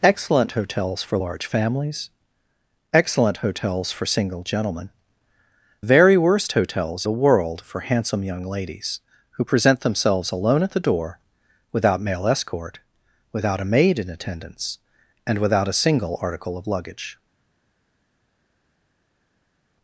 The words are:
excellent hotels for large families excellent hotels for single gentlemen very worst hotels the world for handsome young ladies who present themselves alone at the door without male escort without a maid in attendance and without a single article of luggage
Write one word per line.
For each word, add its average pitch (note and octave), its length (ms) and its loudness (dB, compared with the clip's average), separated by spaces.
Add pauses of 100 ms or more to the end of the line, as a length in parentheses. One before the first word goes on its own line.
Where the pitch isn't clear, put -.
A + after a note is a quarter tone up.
excellent E3+ 500 2
hotels F#2+ 500 -4
for G#2+ 160 -4
large F2 280 -6
families C3 640 -4 (840)
excellent B2+ 440 4
hotels F#2 540 -4
for - 140 -6
single F#2 380 -2
gentlemen G2 480 -4 (880)
very E3+ 380 8
worst F3+ 340 2
hotels F2+ 560 -2
the G#2+ 80 -2
world A2 480 2
for - 220 -10
handsome A2+ 420 -2
young F2+ 220 -6
ladies F#2+ 560 -8 (300)
who A#2+ 120 -4
present C3 380 2
themselves G2+ 500 0
alone A#2 320 2
at F#3+ 60 -4
the - 160 -4
door F2 340 -2 (540)
without G2+ 260 2
male G2 260 -4
escort F2 540 -2 (540)
without G2 260 -2
a F#2+ 60 -4
maid C#3 340 4
in F2+ 80 -6
attendance - 720 -10 (480)
and A2 140 0
without G2+ 280 2
a G2 120 0
single G#2 420 2
article F2 340 -6
of F2+ 100 -10
luggage F#2 540 -6 (2750)